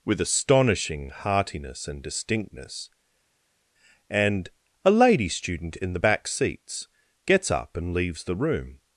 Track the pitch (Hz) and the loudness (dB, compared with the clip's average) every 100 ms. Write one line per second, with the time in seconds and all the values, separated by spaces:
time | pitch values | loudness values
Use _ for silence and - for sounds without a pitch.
0 | - 95 85 - - 135 127 95 - 76 | -2 -2 0 -2 4 6 6 2 -2 -8
1 | 69 - 104 98 95 78 69 64 - 71 | -10 -6 0 0 0 -6 -10 -10 -10 -10
2 | 73 - - 110 - - - - - _ | -8 -10 -4 -4 -4 -14 -14 -14 -16 _
3 | _ _ _ _ _ _ _ _ _ _ | _ _ _ _ _ _ _ _ _ _
4 | _ 101 104 101 90 _ _ _ 190 214 | _ 0 2 0 -4 _ _ _ 4 6
5 | 247 180 90 - - 85 85 - 95 87 | 6 6 2 -2 -6 -4 -6 -6 -6 2
6 | 107 104 - - 117 - - - - _ | 2 2 -2 -2 -2 -2 -12 -14 -14 _
7 | _ _ - 190 - 69 57 85 87 87 | _ _ 2 2 2 -4 -4 -6 -2 -2
8 | 90 80 - 90 156 98 64 65 _ | -2 -4 -6 -4 -2 -2 -6 -16 _